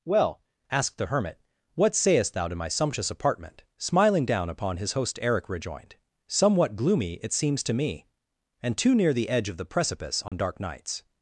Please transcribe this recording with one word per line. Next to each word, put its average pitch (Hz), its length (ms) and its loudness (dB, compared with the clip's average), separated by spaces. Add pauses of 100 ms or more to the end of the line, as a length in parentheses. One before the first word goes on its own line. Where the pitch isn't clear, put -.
"Well," 160 380 0 (300)
asked 135 260 -2
the 107 80 -2
hermit, 107 340 -4 (360)
"what 196 180 4
sayest 143 400 2
thou 87 140 -2
to 85 80 -4
my 82 140 -4
sumptuous 143 420 -2
apartment?" - 540 -4 (100)
Smiling 190 480 2
down 101 240 0
upon 87 300 -4
his 101 160 -6
host 131 280 -4
Eric 117 280 0
rejoined: 82 460 -8 (300)
"Somewhat 175 520 2
gloomy 113 380 2
it - 180 -6
seems 143 300 0
to 120 100 -2
me 117 340 -4 (540)
and 120 160 -2
too 254 180 4
near 175 160 4
the 120 160 0
edge 113 220 0
of 85 80 -8
the 87 80 -6
precipice - 560 -4
on - 160 -8
dark 90 240 -4
nights. 85 420 -8 (200)